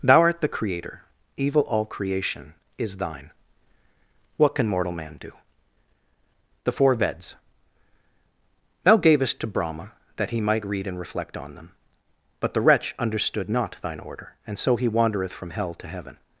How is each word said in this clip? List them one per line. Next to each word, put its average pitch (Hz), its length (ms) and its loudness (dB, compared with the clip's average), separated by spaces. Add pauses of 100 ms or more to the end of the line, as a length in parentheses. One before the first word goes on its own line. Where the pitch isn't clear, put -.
Thou 135 180 8
art 170 200 2
the 147 60 0
Creator; - 540 -4 (360)
evil 143 240 2
all 110 240 2
creation 95 680 -4 (240)
is 101 180 -4
Thine; 78 320 -6 (1040)
what 151 200 4
can 117 120 2
mortal 90 240 0
man 78 280 -8
do? - 140 -12 (1300)
The 123 80 0
four 135 240 2
Veds 101 400 -4 (1500)
Thou 214 140 8
gavest 151 440 4
to 117 60 -2
Brahma 87 440 -4 (240)
that 101 160 -4
he 113 100 -2
might 107 240 2
read 98 220 -2
and 90 100 -4
reflect 87 400 -6
on 71 160 -10
them, - 200 -18 (680)
But - 160 -2
the 110 60 4
wretch 135 360 4
understood 107 500 -2
not 110 360 -2
Thine 80 160 -6
order, 78 360 -12 (120)
and 101 100 -6
so 127 180 2
he 117 120 -2
wandereth 107 440 0
from - 200 -12
hell 90 240 -4
to - 120 -14
heaven. 82 300 -10 (220)